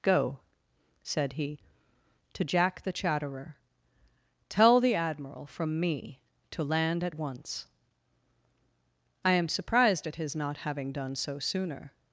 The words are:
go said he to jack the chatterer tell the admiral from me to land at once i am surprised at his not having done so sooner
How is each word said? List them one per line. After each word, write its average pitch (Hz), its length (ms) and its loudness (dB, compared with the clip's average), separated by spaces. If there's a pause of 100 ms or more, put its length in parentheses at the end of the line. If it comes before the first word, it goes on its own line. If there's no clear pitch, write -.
go 139 380 2 (640)
said 143 300 0
he 147 280 -4 (720)
to - 100 -4
jack 175 400 0
the 180 100 -4
chatterer 147 640 -4 (920)
tell 233 300 6
the 240 160 4
admiral 147 500 -4
from 156 340 -2
me 165 420 -2 (280)
to - 140 -4
land 160 400 0
at 175 120 -4
once 143 540 -8 (1600)
i 185 80 6
am 175 160 4
surprised 220 580 2
at 151 80 -4
his 156 220 -4
not 147 220 -2
having 139 340 -4
done 135 240 -4
so 143 220 -6
sooner 175 540 -4 (200)